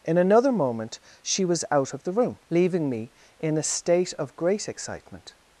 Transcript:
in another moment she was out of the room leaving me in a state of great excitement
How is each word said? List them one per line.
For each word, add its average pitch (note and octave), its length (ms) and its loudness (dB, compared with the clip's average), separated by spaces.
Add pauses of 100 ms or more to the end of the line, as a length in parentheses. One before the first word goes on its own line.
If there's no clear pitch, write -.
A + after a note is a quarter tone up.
in E3 140 0
another G#3+ 340 6
moment B2 480 -2 (220)
she - 240 -2
was E3+ 240 0
out C#3 240 2
of - 100 -12
the F3+ 80 -4
room F#3 280 -2 (100)
leaving E3+ 400 2
me A#2 220 -6 (280)
in D#3 180 0
a A#3 60 -2
state F3+ 500 0
of D3 220 -8
great F#3+ 320 -2
excitement - 680 -14 (240)